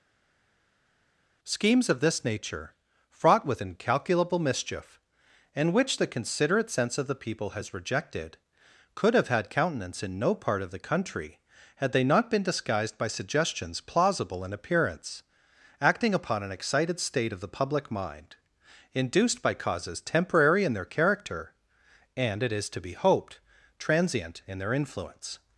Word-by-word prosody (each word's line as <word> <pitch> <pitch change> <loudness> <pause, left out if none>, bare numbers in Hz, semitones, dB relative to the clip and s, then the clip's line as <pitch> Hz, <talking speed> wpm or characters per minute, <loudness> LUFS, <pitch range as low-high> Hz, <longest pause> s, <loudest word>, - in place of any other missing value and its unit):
Schemes 240 +3 +3
of 130 - +2
this 160 +1 +2
nature, 110 -4 -5 0.3
fraught - - +5
with - - -3
incalculable 175 - 0
mischief, 130 -5 -3 0.6
and 155 +4 +2
which 265 +3 +3
the 180 - +1
considerate 155 - +1
sense 120 - -1
of 145 - -1
the 140 - -2
people 110 -6 -7
has - - -9
rejected, 80 0 -5 0.6
could - - +3
have - - +5
had - - +1
countenance 115 - -2
in 95 -3 -7
no 150 - +2
part 105 - -2
of 95 -2 -8
the 95 - -10
country 160 - -4 0.4
had 135 -2 -2
they 130 -1 +5
not 225 - +4
been 215 -2 +2
disguised 110 - -1
by 115 - -1
suggestions 105 - -2
plausible 170 - +1
in 95 - -9
appearance, 165 +11 -1 0.6
acting 235 -5 +4
upon 115 - -1
an 100 - -8
excited 155 - -1
state 115 -10 -1
of 95 - -10
the 100 - -9
public 145 - -2
mind, 80 -6 -8 0.6
induced 185 - +2
by - - +1
causes - - -5
temporary 170 +3 +4
in 170 - +1
their 90 -5 -5
character - - 0 0.6
and, 120 -4 -1
it 125 - +1
is 105 -1 -3
to - - -8
be 90 0 -11
hoped, - - +2 0.4
transient 155 - 0
in 95 0 -9
their 105 +7 -2
influence. 140 -1 -6
130 Hz, 150 wpm, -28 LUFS, -, 0.6 s, fraught